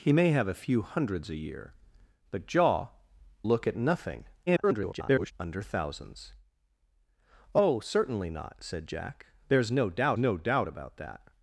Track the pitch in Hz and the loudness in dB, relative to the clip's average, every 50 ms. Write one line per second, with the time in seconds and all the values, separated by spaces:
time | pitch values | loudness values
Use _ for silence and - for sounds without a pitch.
0 | - 151 143 160 175 170 151 139 110 95 - - - - 127 113 - - - 170 | 4 4 4 6 6 4 4 4 2 0 -4 -4 -2 0 0 0 0 -2 -2 -2
1 | 151 104 95 87 78 - 78 78 78 76 69 65 - - - - - - _ - | -2 -2 -2 -6 -6 -6 -8 -8 -8 -8 -10 -12 -14 -16 -20 -20 -20 -20 _ -20
2 | - _ _ _ _ _ - 98 95 - - 170 175 143 95 82 - - - _ | -20 _ _ _ _ _ -8 -8 -8 -2 2 2 4 4 2 0 -4 -8 -16 _
3 | _ _ - - - - - _ - 107 117 113 - 113 - 110 117 147 175 - | _ _ -20 -20 -20 -20 -20 _ 2 2 2 2 2 -2 -2 0 2 2 2 0
4 | - 92 69 60 - - - _ _ 180 180 - - 202 131 - - 85 - - | -2 -10 -10 -10 -14 -18 -20 _ _ 2 2 4 4 2 2 2 -2 -4 -6 -6
5 | - - 135 127 95 - - - 92 85 82 95 101 - - 95 78 73 71 - | 2 2 2 2 2 -2 -6 -8 -8 -4 -4 -6 -6 -2 -2 -2 -2 -2 -6 -10
6 | - 50 50 - - - - - - _ _ _ _ _ _ _ _ _ _ _ | -14 -16 -16 -18 -18 -18 -20 -20 -20 _ _ _ _ _ _ _ _ _ _ _
7 | _ _ _ _ _ _ - - - - - 208 202 180 135 107 - - - 208 | _ _ _ _ _ _ -20 -20 -20 0 2 4 4 4 2 0 -4 -2 0 0
8 | - 135 120 101 92 82 80 78 - - - - - - - 82 80 - - 82 | 0 0 -2 -4 -4 -4 -6 -8 -10 -12 -14 -16 -12 -10 -8 -8 -8 -8 -8 -8
9 | 85 - - _ - _ _ _ _ _ 143 131 120 107 120 139 123 95 85 - | -8 -10 -12 _ -20 _ _ _ _ _ 2 2 4 2 2 2 2 0 0 0
10 | 127 147 117 107 127 127 101 82 80 113 131 135 101 80 71 73 67 64 - - | 0 2 2 2 2 0 0 0 0 0 0 0 0 -2 -6 -12 -14 -14 -12 -12
11 | 85 64 50 - _ - _ _ | -14 -12 -14 -16 _ -20 _ _